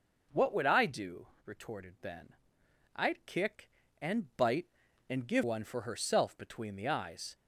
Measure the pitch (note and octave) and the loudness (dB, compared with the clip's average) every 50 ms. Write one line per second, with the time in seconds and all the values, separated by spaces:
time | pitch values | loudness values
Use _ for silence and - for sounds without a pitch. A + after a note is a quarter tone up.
0 | _ _ _ _ _ _ - - C4 - - G3 C#3 C3+ F#3 B3 B3 E3+ B2 A#2+ | _ _ _ _ _ _ 2 4 4 4 4 2 4 6 6 6 4 4 0 -4
1 | G2 F2+ E2+ - - - - _ _ - G#2+ _ - - A2+ G2 F#2 F#2 F2+ _ | -6 -6 -8 -12 -14 -18 -20 _ _ -14 -14 _ -10 -10 -8 -10 -10 -14 -18 _
2 | - G2 E2+ D#2 D2+ - - _ _ _ _ _ _ _ _ _ _ _ _ - | -10 -10 -10 -10 -14 -18 -20 _ _ _ _ _ _ _ _ _ _ _ _ -2
3 | F3+ C#4 F#4 - _ - - F3+ F#3+ G#3+ _ - - _ _ _ _ _ _ _ | -2 -2 -2 -4 _ -6 -2 -2 -2 -2 _ -10 -20 _ _ _ _ _ _ _
4 | C#3+ D#3+ G#3 A#3+ F#3 - _ - B2+ A#2 B2 E3+ - _ _ _ _ _ _ _ | -4 -2 -2 -2 -2 -4 _ 2 4 4 4 2 -2 _ _ _ _ _ _ _
5 | _ - B2+ C3 A#2+ A#2+ G#3+ C4 A#3+ A#2+ A2+ A2 G#2+ - - B2 G2+ A2 G#2 - | _ -4 -2 -2 -2 2 2 2 2 2 0 -2 -4 -6 -6 -6 -6 -4 -6 -4
6 | - - A3 G3+ C3+ - - - G#2 _ - - A2+ G#2+ G2 G2 G2+ C3+ D3+ B2+ | -2 2 4 4 4 2 -2 -12 -14 _ -8 -6 -6 -6 -6 -4 -2 -2 0 -2
7 | F#2+ E2+ E2+ F2 - - - _ _ | -2 -6 -10 -10 -12 -12 -14 _ _